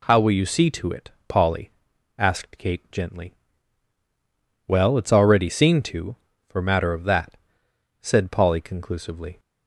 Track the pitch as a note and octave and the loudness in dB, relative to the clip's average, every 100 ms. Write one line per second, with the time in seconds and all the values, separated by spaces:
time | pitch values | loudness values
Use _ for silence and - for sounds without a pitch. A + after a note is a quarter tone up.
0 | - A#2 A2 G2 F#2 - E3+ - F2 - | 4 2 4 0 -2 0 0 -2 -8 -8
1 | - _ _ G2+ E2 E2 - _ _ _ | -14 _ _ 2 2 0 -14 _ _ _
2 | _ - G2 F#2 - - G2 F2 _ - | _ -2 -2 -2 -14 -8 -6 -6 _ -8
3 | F2 F2 F2+ _ _ _ _ _ _ _ | -8 -10 -16 _ _ _ _ _ _ _
4 | _ _ _ _ _ _ - F#2 G2 C3+ | _ _ _ _ _ _ -2 0 2 0
5 | - G#2+ G#2 G#2 F2 - D3+ E3+ - E2+ | 2 4 6 4 2 0 2 2 -2 -10
6 | F2 - _ _ _ F#2+ F#2 F#2+ F2 E2+ | -10 -14 _ _ _ -6 -2 0 0 -4
7 | F2+ F2+ - _ _ _ _ _ _ _ | 0 -2 -2 _ _ _ _ _ _ _
8 | - A2+ F#2 - F#2 E2 - F#2 - F2 | 0 0 0 2 2 2 -6 -12 -8 -10
9 | - E2+ D#2+ - _ _ | -10 -12 -14 -16 _ _